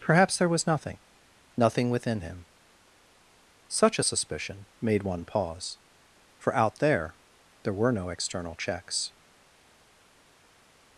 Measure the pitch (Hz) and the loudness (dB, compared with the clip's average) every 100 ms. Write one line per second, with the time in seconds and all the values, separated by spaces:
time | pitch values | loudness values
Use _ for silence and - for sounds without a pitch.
0 | - 165 190 - 175 165 - 156 - - | 6 6 6 4 2 2 0 -2 -4 -12
1 | _ _ _ _ _ - 117 - 123 120 | _ _ _ _ _ 2 4 4 0 0
2 | - 110 82 90 87 _ _ _ _ _ | -2 -4 -6 -12 -18 _ _ _ _ _
3 | _ _ _ _ _ _ _ - 220 - | _ _ _ _ _ _ _ 2 2 2
4 | 127 - - 78 - 98 101 _ 117 104 | -2 -2 -6 -8 -8 -12 -18 _ 2 2
5 | 98 87 85 110 87 85 - - _ _ | 0 -6 -2 -2 -2 -6 -12 -14 _ _
6 | _ _ _ _ - 131 110 - 147 117 | _ _ _ _ -2 2 0 2 2 2
7 | 78 - _ _ _ _ 117 95 120 113 | -2 -12 _ _ _ _ -6 0 0 0
8 | 90 87 - 95 85 82 - 87 - - | -4 -6 -8 -8 -10 -8 -6 -8 -6 -8
9 | - - _ _ _ _ _ _ _ _ | -8 -14 _ _ _ _ _ _ _ _
10 | _ _ _ _ _ _ _ _ _ | _ _ _ _ _ _ _ _ _